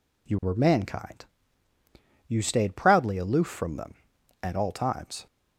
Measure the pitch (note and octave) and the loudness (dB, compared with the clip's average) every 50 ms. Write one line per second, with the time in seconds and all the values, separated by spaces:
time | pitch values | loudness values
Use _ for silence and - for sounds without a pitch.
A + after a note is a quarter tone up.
0 | _ _ _ _ _ - G#2+ G2 - F#2 F#2 A2 C#3 E3 D#3+ A2+ F#2+ - - - | _ _ _ _ _ -4 -2 -2 0 -2 0 2 4 4 4 2 0 -4 -8 -10
1 | - - - _ - _ _ _ _ _ _ _ _ _ _ _ _ _ _ _ | -10 -12 -16 _ -20 _ _ _ _ _ _ _ _ _ _ _ _ _ _ _
2 | _ _ _ _ _ _ A#2 A2 G#2 - - A#2+ G#2+ G2 - - - F#3 G3+ F#3 | _ _ _ _ _ _ -2 -2 -2 0 2 2 2 2 -2 2 6 6 6 6
3 | C3 G#2+ G2 F#2 F2 G2 A#2+ D#3+ F3 - - - - E2+ D2+ B1+ - - - _ | 4 0 -4 -4 -2 0 2 2 0 0 -2 -6 -6 -6 -4 -8 -10 -12 -16 _
4 | _ _ _ _ _ _ _ _ - F#2 F2 G2 G#2 G2 - - B2 C3 G#2+ - | _ _ _ _ _ _ _ _ -8 -4 -2 -2 -2 -2 -2 -4 -4 -4 -4 -6
5 | - _ - - - _ _ _ _ _ _ | -10 _ -14 -16 -16 _ _ _ _ _ _